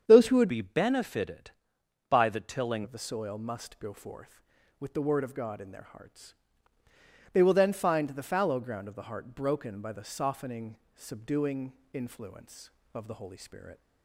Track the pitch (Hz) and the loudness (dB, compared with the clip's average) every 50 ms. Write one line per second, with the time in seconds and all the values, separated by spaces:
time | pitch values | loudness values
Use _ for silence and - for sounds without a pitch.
0 | _ - 220 247 233 - 262 247 240 185 123 113 101 - _ 151 190 240 269 262 | _ 12 12 12 12 8 4 4 4 4 2 -4 -4 -2 _ 0 0 2 0 -2
1 | 233 - - 120 95 - 82 76 _ - _ _ _ _ _ _ _ _ _ _ | -2 -4 -4 -4 -4 -4 -6 -16 _ -20 _ _ _ _ _ _ _ _ _ _
2 | _ _ 139 123 113 113 101 110 98 - - 139 127 120 117 110 104 104 - 110 | _ _ 6 6 6 6 2 -4 -8 -6 -6 -4 -2 -2 -2 -4 -4 -8 -10 -12
3 | - - 127 110 110 101 101 107 110 117 117 113 - - - _ - 104 98 - | -10 -8 -6 -6 -6 -6 -8 -8 -8 -8 -8 -10 -12 -18 -16 _ -12 -12 -12 -12
4 | - 101 - 107 - - - - _ _ _ _ _ _ _ _ 143 135 _ 160 | -14 -14 -14 -14 -16 -20 -20 -20 _ _ _ _ _ _ _ _ -12 -6 _ -2
5 | 139 147 147 143 131 123 131 135 120 110 104 101 101 98 95 98 - - - - | 0 2 2 0 0 -4 -6 -6 -6 -6 -8 -10 -12 -14 -14 -16 -18 -18 -20 -20
6 | - - _ - - - _ _ _ _ _ _ _ _ _ _ _ _ _ - | -20 -20 _ -20 -20 -20 _ _ _ _ _ _ _ _ _ _ _ _ _ -20
7 | - - - - - - - 196 180 185 180 196 190 196 196 - - 180 160 156 | -20 -20 -20 -20 -20 0 4 6 6 8 8 6 4 4 2 0 0 2 2 2
8 | 151 135 139 139 131 - 185 185 202 175 131 127 117 123 113 98 101 104 95 101 | 0 -2 -6 -10 -6 -2 0 0 2 0 0 -2 -4 -6 -8 -8 -8 -10 -12 -12
9 | 98 110 113 101 - 127 127 - 135 139 147 147 - 120 98 101 104 110 107 101 | -10 -8 -8 -10 -10 -10 -10 -4 -2 -2 -2 -2 -4 -10 -10 -8 -10 -10 -10 -10
10 | 101 - - - 143 139 135 - - 131 120 113 113 110 110 _ _ _ _ - | -12 -12 -6 -4 -4 -4 -4 -4 -10 -10 -8 -8 -10 -10 -14 _ _ _ _ -20
11 | - - 131 107 113 - 147 147 147 143 139 135 131 131 131 _ _ _ - 139 | -14 -14 -14 -12 -6 -2 -2 0 0 -2 -2 -4 -8 -10 -12 _ _ _ -8 -8
12 | 123 120 - - 113 92 - - - - - - - - _ _ _ _ _ 117 | -8 -8 -10 -14 -14 -14 -14 -16 -20 -18 -20 -20 -20 -20 _ _ _ _ _ -12
13 | 107 107 110 - 104 90 92 - - - - 101 95 87 87 _ _ _ _ _ | -10 -10 -12 -12 -12 -14 -14 -16 -16 -18 -16 -18 -16 -18 -20 _ _ _ _ _